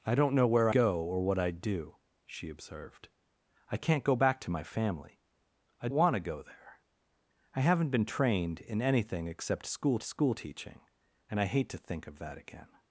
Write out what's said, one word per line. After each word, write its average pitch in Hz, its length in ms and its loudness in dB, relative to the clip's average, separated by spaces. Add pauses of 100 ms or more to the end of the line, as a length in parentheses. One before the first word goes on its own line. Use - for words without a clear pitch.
"I 113 100 2
don't 139 180 4
know 131 140 4
where 113 240 6
Go 104 300 4
or 90 200 -2
what 92 180 2
I'd 87 220 -2
do," 87 360 -4 (280)
she - 240 -12
observed. 76 600 -14 (640)
"I - 60 -2
can't 151 280 0
go 135 100 4
back 131 260 2
to - 100 -6
my 78 120 -2
family. 98 560 -4 (640)
I 123 120 -4
want 156 220 4
to 101 60 0
go 80 220 -6
there. - 400 -20 (720)
I 135 60 -2
haven't 165 300 4
been 117 160 2
trained 107 560 0
in 110 180 -4
anything 110 480 0
except - 380 -4
school 131 360 0
school 135 320 0
teaching, - 480 -10 (500)
and 104 100 0
I 101 60 2
hate 113 220 0
to - 100 -10
think 82 280 -8
of 73 120 -16
that 76 200 -10
again. - 300 -18 (240)